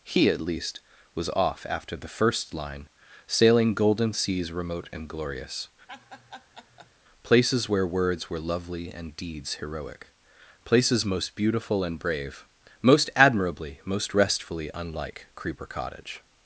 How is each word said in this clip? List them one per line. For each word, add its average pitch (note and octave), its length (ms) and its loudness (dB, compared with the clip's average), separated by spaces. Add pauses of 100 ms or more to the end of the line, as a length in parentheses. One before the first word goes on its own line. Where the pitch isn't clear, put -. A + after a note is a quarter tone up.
He, C#3+ 260 4
at D#2+ 120 0
least, E2 380 -6 (360)
was E2 140 -4
off E2 400 0
after E2 260 -6
the E2 120 -14
first - 460 0
line, D2 360 -10 (380)
sailing A2+ 460 6
golden G#2+ 400 2
seas F2+ 380 -2
remote E2+ 400 -6
and D#2+ 160 -10
glorious, C#2+ 640 -8 (1500)
places A#2+ 480 4
where F#2+ 160 2
words F2+ 440 -2
were E2 100 -4
lovely E2+ 500 -6
and E2 260 -12
deeds D#2+ 400 -8
heroic, D#2 520 -10 (560)
places A#2+ 420 4
most F#2+ 300 -4
beautiful G#2+ 480 0
and E2+ 160 -4
brave, D2 460 -4 (360)
most C#3 340 6
admirably, F2+ 680 4
most F#2+ 280 -4
restfully F2 600 2
unlike E2 600 -8
Creeper D#2 300 -8
Cottage. - 560 -10 (240)